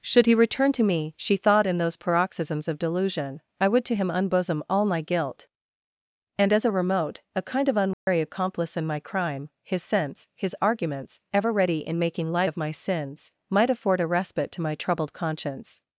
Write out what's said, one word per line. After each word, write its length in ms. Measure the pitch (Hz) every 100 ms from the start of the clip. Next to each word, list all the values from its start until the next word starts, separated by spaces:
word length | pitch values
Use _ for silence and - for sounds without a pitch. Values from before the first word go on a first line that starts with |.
"Should 220 | - 240
he 80 | 233
return 380 | 226 233 - 277
to 120 | 269
me," 300 | 214 170 156
she 220 | - - 196
thought 300 | 214 208 202
in 100 | 175
those 180 | 170
paroxysms 720 | - - 170 185 - 160 151 156
of 120 | 151
delusion, 640 | 165 175 190 165 139 131 _ _
"I 80 | 196
would 180 | 240
to 100 | 240
him 160 | 214 185
unbosom 540 | 170 190 180 180 156 -
all 160 | 196 208
my 160 | 165
guilt; 460 | 156 175 139 - - _ _ _ _ _ _ _ _ -
and 160 | 202
as 100 | 208
a 80 | 226
remote, 480 | 190 180 190 151 - _ -
a 60 |
kind 260 | - 262 277
of 80 | 214
unwary 460 | 196 190 - 175
accomplice 560 | 156 - 185 180 170 -
in 80 | 160
my 140 | 151
crime, 500 | - 196 175 139 147 _
his 220 | - 185
sense, 460 | - 202 143 - -
his 220 | _ 190 -
arguments, 580 | 202 233 160 139 131 - _
ever 180 | 202 220
ready 340 | 208 180 160 -
in 120 | 165
making 340 | 170 - 160
light 180 | 175
of 120 | 185 165
my 160 | 151
sins, 580 | 156 - 175 139 139 - _ _
might 220 | 196 247
afford 300 | 240 208 180
a 60 | 165
respite 440 | 175 190 - 143
to 100 | -
my 140 | 160
troubled 380 | 151 - 170 151
conscience." 680 | - 165 156 151 135 - - _